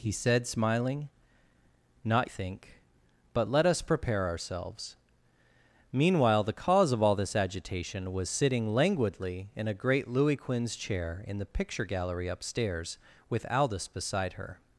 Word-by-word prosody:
he 110 -3 -2
said 120 +4 +2
smiling. 125 +5 0 0.9
"Not 115 +3 +2
think. 95 +1 -10 0.5
But 115 -1 +1
let 150 +4 +5
us 175 -2 +4
prepare 115 - 0
ourselves." 85 -1 -7 1.0
Meanwhile 130 -8 +5
the 110 - -2
cause 185 -3 +5
of 115 -3 +2
all 105 -1 +6
this 100 0 -3
agitation 95 -1 -3
was 95 -1 -3
sitting 120 -6 +1
languidly 100 - +1
in 110 0 -4
a 110 - 0
great 130 +7 +1
Louis 140 +4 +3
Quinze 120 -3 -3
chair 95 -4 -5
in 100 +1 -6
the 100 - -5
picture 120 - -4
gallery 90 -2 -4
upstairs, 90 -1 -4 0.3
with 115 -2 -2
Aldous 120 - +1
beside 95 -2 -3
her. - - -12
110 Hz, 140 wpm, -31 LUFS, 95-130 Hz, 1.0 s, all